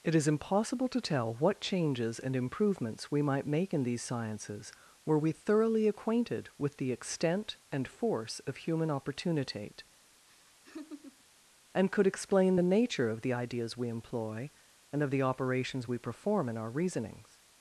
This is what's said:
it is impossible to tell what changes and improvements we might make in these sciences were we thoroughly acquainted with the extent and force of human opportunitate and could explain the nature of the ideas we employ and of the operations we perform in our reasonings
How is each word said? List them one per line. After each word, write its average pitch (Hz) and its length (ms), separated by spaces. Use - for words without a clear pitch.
it 160 120
is 151 120
impossible 208 600
to 247 140
tell 117 340
what 165 260
changes 131 560
and 131 180
improvements 127 760
we 147 100
might 139 240
make 156 260
in 147 120
these 120 180
sciences 107 720
were 156 140
we 160 120
thoroughly 220 560
acquainted 220 720
with 143 200
the 131 140
extent - 680
and 135 160
force 147 600
of 135 100
human 160 320
opportunitate 139 920
and 185 180
could 202 140
explain 190 520
the 180 140
nature 196 400
of 113 120
the 135 100
ideas 120 460
we 123 100
employ 113 640
and 147 100
of 143 100
the 135 100
operations 127 640
we 123 100
perform 151 520
in 113 100
our 113 140
reasonings 123 680